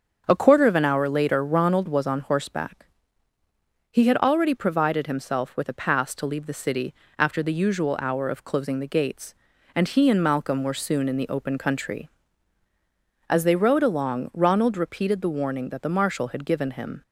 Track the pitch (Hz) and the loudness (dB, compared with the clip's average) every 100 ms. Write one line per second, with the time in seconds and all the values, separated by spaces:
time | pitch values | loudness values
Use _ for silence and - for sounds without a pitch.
0 | _ _ - 180 - 294 269 170 147 139 | _ _ 0 6 8 8 6 4 2 2
1 | 143 147 147 139 139 165 175 185 180 143 | 0 0 2 0 0 2 2 0 0 -2
2 | 139 135 - 143 - - - - _ _ | -2 -4 -2 -2 -2 -8 -10 -12 _ _
3 | _ _ _ _ _ _ _ _ _ - | _ _ _ _ _ _ _ _ _ 2
4 | 233 - 262 311 320 269 190 165 156 156 | 4 4 2 2 0 0 -2 0 0 0
5 | 147 135 - 131 127 - 143 - - 139 | -4 -6 -4 -4 -4 -6 -6 -6 -2 0
6 | 131 - 139 147 151 143 - 127 131 _ | -2 -6 -6 -6 -8 -6 -4 -4 -6 _
7 | _ - 147 - 156 160 202 185 147 - | _ 0 0 0 -4 0 -2 0 -2 -2
8 | 131 131 135 135 - 147 139 135 143 160 | -4 -4 -4 -6 -4 -4 -2 -6 -2 -2
9 | 139 - - _ _ _ _ - 180 - | -2 -6 -18 _ _ _ _ -2 0 2
10 | 277 202 165 147 - 135 135 135 - 147 | 4 4 2 0 0 -2 -2 -6 -2 -2
11 | 135 131 131 139 - 135 143 135 - - | 0 -2 -4 -4 -4 -2 -2 -2 -6 -10
12 | - _ _ _ _ _ _ _ _ _ | -12 _ _ _ _ _ _ _ _ _
13 | _ _ _ 165 170 175 214 294 285 156 | _ _ _ 2 4 2 4 4 2 0
14 | 135 123 - 170 175 196 233 180 165 - | -2 -4 -6 0 2 4 0 0 -6 -4
15 | 196 202 185 147 139 135 127 135 151 185 | -4 -2 -2 -2 -4 -4 -8 -6 -2 0
16 | 196 - 123 135 143 160 135 127 113 135 | 0 -2 -6 -6 -2 -2 -2 -6 -10 -12
17 | _ | _